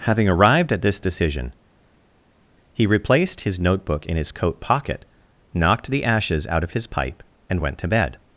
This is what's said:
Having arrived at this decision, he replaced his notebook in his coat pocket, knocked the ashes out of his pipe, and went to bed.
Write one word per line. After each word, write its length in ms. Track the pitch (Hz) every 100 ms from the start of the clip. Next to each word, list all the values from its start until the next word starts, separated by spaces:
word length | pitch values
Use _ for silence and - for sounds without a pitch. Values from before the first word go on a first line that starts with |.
Having 240 | 120 110 101
arrived 420 | 87 104 151 170
at 100 | 98
this 180 | 101 -
decision, 540 | 92 - 82 73 62 - _ _ _ _ _ _ _ _ _ _ _
he 140 | - 107
replaced 540 | 104 - 135 185 -
his 180 | 107 90
notebook 480 | 90 95 - 73 -
in 100 | 82
his 160 | 76
coat 260 | - 87 -
pocket, 440 | - 135 - - - _ _ _ _
knocked 380 | 87 82 85 -
the 120 | 139
ashes 440 | 117 110 - 78 -
out 160 | 82
of 80 | 82
his 160 | - -
pipe, 360 | - 65 - - _ _
and 120 | 90
went 180 | 73 71
to 80 | 85
bed. 300 | 113 76 - _